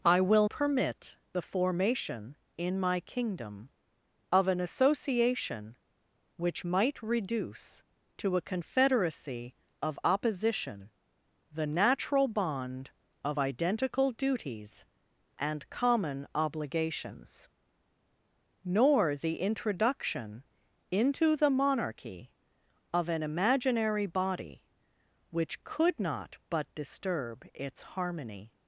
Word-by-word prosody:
I 175 +1 +7
will 210 +3 +6
permit 285 0 -1 0.2
the 180 - 0
formation 180 - 0 0.2
in 180 +2 -1
my 180 -1 +2
kingdom 135 - -5 0.6
of 190 0 +6
an 185 -1 +2
association 240 - +1 0.6
which 175 +1 -2
might 205 +9 +1
reduce 230 -1 -3 0.3
to 185 -2 +1
a - - 0
confederacy 170 - +1 0.3
of 155 -1 -3
opposition 195 - 0 0.6
the 155 -1 -2
natural 260 - +3
bond 135 - -3 0.3
of 145 0 -1
identical 220 - +1
duties 160 - -3 0.5
and 150 0 -3
common 190 - +1
obligations, 155 - -3 1.1
nor 200 - +4
the 160 +3 -3
introduction 200 - -1 0.4
into 280 - +3
the 295 -1 +4
monarchy 265 - -1 0.6
of 175 -1 +1
an 165 -2 0
imaginary 215 - +2
body 185 - -3 0.7
which 165 -1 -2
could 335 +3 +2
not - - -4
but 160 -4 -2
disturb 150 - -5
its 135 -1 -8
harmony. 125 - -6
180 Hz, 95 wpm, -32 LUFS, 150-230 Hz, 1.1 s, I